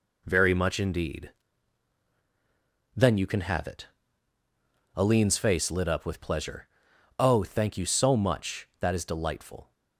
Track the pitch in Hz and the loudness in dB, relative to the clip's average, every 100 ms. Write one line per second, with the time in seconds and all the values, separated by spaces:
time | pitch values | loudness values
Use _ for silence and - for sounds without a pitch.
0 | _ _ - 92 95 90 92 - 98 87 | _ _ 0 4 4 4 0 0 -2 -2
1 | 80 - - _ _ _ _ _ _ _ | -4 -8 -16 _ _ _ _ _ _ _
2 | _ _ _ _ _ _ _ _ _ - | _ _ _ _ _ _ _ _ _ 4
3 | 127 104 95 104 85 82 - - - _ | 4 4 0 -2 -2 -4 -6 -16 -20 _
4 | _ _ _ _ _ _ _ _ _ - | _ _ _ _ _ _ _ _ _ 0
5 | 101 113 104 - 113 85 - 87 82 78 | 2 4 4 2 0 0 0 -2 -2 -2
6 | 85 - - 80 - - - _ _ _ | -6 -10 -6 -6 -6 -12 -18 _ _ _
7 | _ - 131 120 101 - 107 - 87 - | _ 0 2 2 0 -2 -2 -2 -4 0
8 | 131 123 98 73 - - - _ 90 90 | 2 2 2 -2 -6 -12 -16 _ -4 -2
9 | - 82 80 76 - - - _ _ | -4 -4 -4 -6 -12 -20 -20 _ _